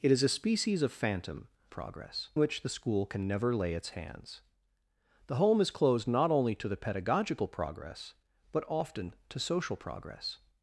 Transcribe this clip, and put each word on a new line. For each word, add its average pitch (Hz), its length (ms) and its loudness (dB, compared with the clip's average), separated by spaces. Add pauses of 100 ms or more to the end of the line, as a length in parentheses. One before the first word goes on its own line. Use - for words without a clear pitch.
It 139 100 6
is 131 120 6
a 139 60 4
species 208 520 0
of 135 100 0
phantom 90 560 -4 (200)
progress - 680 -10
which 151 240 2
the - 80 -8
school 101 380 0
can 98 200 -4
never 107 300 0
lay 90 160 0
its 82 180 -6
hands. - 520 -14 (840)
The 120 100 -2
home 214 240 6
is 190 100 4
closed 123 360 4
not 131 240 4
only 127 260 4
to - 120 -6
the 98 80 0
pedagogical 107 720 -2
progress, - 680 -8 (380)
but 156 160 0
often 147 460 -4 (160)
to - 80 -8
social 170 380 -2
progress. - 640 -10 (240)